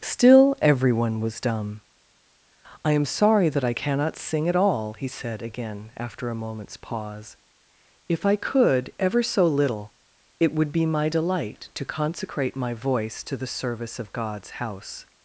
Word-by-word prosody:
Still 265 Hz, +2 st, +8 dB
everyone 120 Hz, -6 st, +3 dB
was 115 Hz, 0 st, -4 dB
dumb. 110 Hz, -3 st, -3 dB, 1.0 s
"I 155 Hz, -, +2 dB
am 145 Hz, -1 st, +2 dB
sorry 210 Hz, +3 st, +4 dB
that 145 Hz, -2 st, -2 dB
I 120 Hz, -1 st, +1 dB
cannot 145 Hz, +5 st, -1 dB
sing 155 Hz, +1 st, -2 dB
at 175 Hz, -, +1 dB
all," 175 Hz, -, +2 dB
he 130 Hz, +4 st, -6 dB
said 115 Hz, -4 st, -7 dB
again, 110 Hz, -2 st, -8 dB
after 120 Hz, +1 st, -6 dB
a 115 Hz, -, -5 dB
moment's 110 Hz, -1 st, -9 dB
pause. 105 Hz, -1 st, -9 dB, 0.7 s
"If 170 Hz, +3 st, -2 dB
I 200 Hz, +1 st, +5 dB
could, 135 Hz, -, +2 dB
ever 195 Hz, +6 st, +2 dB
so 220 Hz, -6 st, +2 dB
little, 135 Hz, -9 st, 0 dB, 0.5 s
it 165 Hz, -1 st, +2 dB
would 155 Hz, -1 st, +1 dB
be 165 Hz, +1 st, +1 dB
my 155 Hz, -1 st, +1 dB
delight 165 Hz, -, -2 dB
to -, -, -5 dB
consecrate 150 Hz, -3 st, -4 dB
my 125 Hz, -2 st, -3 dB
voice 115 Hz, -2 st, -3 dB
to 135 Hz, -, -6 dB
the 130 Hz, +1 st, -6 dB
service 120 Hz, -1 st, -5 dB
of 110 Hz, -5 st, -9 dB
God's 105 Hz, -4 st, -6 dB
house." 105 Hz, -5 st, -8 dB
130 Hz, 160 wpm, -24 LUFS, 110-160 Hz, 1.0 s, Still